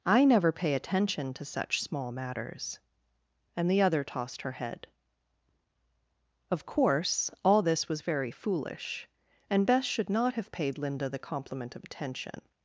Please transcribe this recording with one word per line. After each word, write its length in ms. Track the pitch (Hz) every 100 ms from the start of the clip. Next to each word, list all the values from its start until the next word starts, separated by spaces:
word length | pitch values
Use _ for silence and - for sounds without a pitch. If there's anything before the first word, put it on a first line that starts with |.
I 200 | 180 220
never 260 | 277 233 165
pay 220 | - 170
attention 600 | 139 - 190 202 - 135
to 100 | 127
such 360 | 143 - - -
small 300 | - 143 123
matters," 680 | 123 127 127 113 - - - _ _ _ _ _ _ _ -
and 140 | 175
the 120 | 196
other 200 | 190 156
tossed 420 | 139 131 123 -
her 100 | 135
head. 340 | 123 120 - - _ _ _ _ _ _ _ _ _ _ _ _ _ _ _ _
Of 140 | 170
course, 640 | - - 240 143 180 - - -
all 180 | 185 214
this 260 | 165 160 -
was 120 | 156
very 300 | - 147 127
foolish, 800 | - 214 175 - - - - - _ _ _ _
and 180 | 196 202
Bess 180 | 254
should 260 | 254 - 196
not 240 | 208 247
have 180 | 247 190
paid 260 | - 143 139
Linda 300 | 143 139 135
the 100 | 131
compliment 560 | - 143 - 135 120
of 100 | -
attention. 580 | - - 139 127 - - _ _